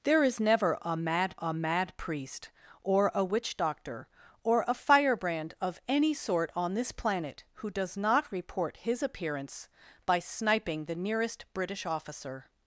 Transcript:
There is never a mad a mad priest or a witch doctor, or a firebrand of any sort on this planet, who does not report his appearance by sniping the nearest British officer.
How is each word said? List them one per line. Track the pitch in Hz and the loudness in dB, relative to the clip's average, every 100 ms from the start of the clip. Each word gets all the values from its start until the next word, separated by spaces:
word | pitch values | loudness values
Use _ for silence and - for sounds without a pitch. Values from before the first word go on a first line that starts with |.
There | 285 311 | 4 4
is | 269 226 | 4 4
never | 214 220 190 - | 4 4 4 2
a | 170 165 | -2 -2
mad | 165 170 185 - | 0 0 0 -2
a | 165 | -4
mad | 160 160 170 185 - | 0 0 0 -2 -6
priest | - 151 135 - - _ - - | -6 -6 -6 -12 -16 _ -20 -10
or | 190 196 202 | 0 2 4
a | 202 | 2
witch | 185 214 - - | 0 0 -2 -2
doctor, | 165 147 - 117 - _ - _ | -2 -2 -8 -10 -10 _ -20 _
or | 233 233 - | 2 2 2
a | |
firebrand | 247 - 285 285 226 180 165 160 - | -2 6 6 6 2 0 -2 -4 -4
of | 185 175 - | -6 -4 0
any | 277 311 | 2 2
sort | 285 - 175 165 165 | 0 0 0 0 0
on | 175 | 0
this | 202 247 | 0 -4
planet, | - 220 190 151 - - | -2 -2 -2 -4 -10 -20
who | - 208 | -10 -6
does | 196 185 202 | -4 -4 -2
not | 208 254 - | 2 2 2
report | 185 - - 165 - | -8 -6 -4 -4 -4
his | 233 240 | -4 -2
appearance | 269 - 165 143 139 - - _ - - | -2 -4 -4 -4 -6 -12 -18 _ -20 -8
by | - 180 | 0 0
sniping | - - 220 220 190 156 156 | 0 -2 2 2 0 -6 -4
the | 165 | -4
nearest | 190 226 226 - - | -2 -2 -2 -6 -12
British | - 180 196 180 | -6 -6 -6 -4
officer. | 160 - - 135 131 - _ | -4 -6 -12 -10 -10 -14 _